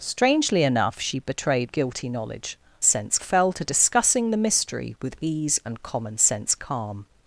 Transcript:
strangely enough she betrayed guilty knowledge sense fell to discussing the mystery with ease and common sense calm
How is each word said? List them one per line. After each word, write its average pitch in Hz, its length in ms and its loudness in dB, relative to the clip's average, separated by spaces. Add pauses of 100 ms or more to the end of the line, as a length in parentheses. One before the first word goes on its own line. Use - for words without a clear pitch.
strangely 262 600 2
enough 117 360 2
she - 200 -4
betrayed 131 560 -2
guilty 131 420 -4
knowledge 117 480 -8 (240)
sense - 400 0
fell 185 320 2
to - 100 -6
discussing - 680 2
the 214 60 2
mystery 123 640 0
with 131 200 -6
ease 156 420 -2
and 113 180 -8
common 110 360 -6
sense - 360 2
calm 104 520 -6 (200)